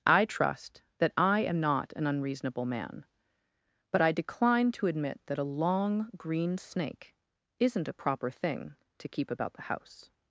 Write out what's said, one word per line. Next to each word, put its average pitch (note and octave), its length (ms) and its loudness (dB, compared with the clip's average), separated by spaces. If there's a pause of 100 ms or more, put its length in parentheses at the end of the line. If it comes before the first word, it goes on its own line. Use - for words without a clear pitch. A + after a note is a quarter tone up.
I F3+ 200 6
trust - 580 -4 (160)
that D#3+ 180 2
I G3 240 4
am E3+ 180 0
not D3 360 0
an D#3 100 -2
unreasonable C3+ 600 -2
man, B2 400 -6 (880)
but F#3+ 100 4
I D#3+ 100 6
decline A#3+ 640 2
to - 140 -2
admit D3+ 380 -2
that C#3+ 140 -4
a C#3+ 40 0
long, F#3+ 720 0
green E3+ 420 -2
snake - 580 -8 (440)
isn't A#3+ 280 2
a C3+ 60 -8
proper C3+ 360 -2
thing D3 460 -4 (240)
to - 80 -12
keep - 240 -4
about C3 220 -4
the - 100 -16
house.' - 480 -10 (200)